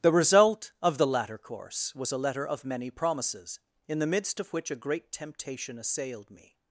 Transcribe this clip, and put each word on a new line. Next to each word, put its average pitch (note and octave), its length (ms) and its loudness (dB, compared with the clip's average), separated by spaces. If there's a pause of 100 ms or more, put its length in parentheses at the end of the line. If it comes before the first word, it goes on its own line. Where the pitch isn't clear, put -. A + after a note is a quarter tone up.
The E3+ 100 6
result G3+ 600 6 (100)
of E3 160 2
the D3 80 6
latter A#2 320 -2
course - 560 -8
was C3 180 -6
a C3+ 60 -4
letter C#3 300 -2
of C#3+ 180 -6
many B2+ 240 -6
promises, B2 680 -4 (280)
in D#3 120 -2
the D#3 80 2
midst G3 320 -2
of G3 120 -6
which E3 200 -4
a D3 40 -4
great C#3+ 360 -4
temptation C3+ 640 -10
assailed A#2 540 -6
me. - 260 -20 (120)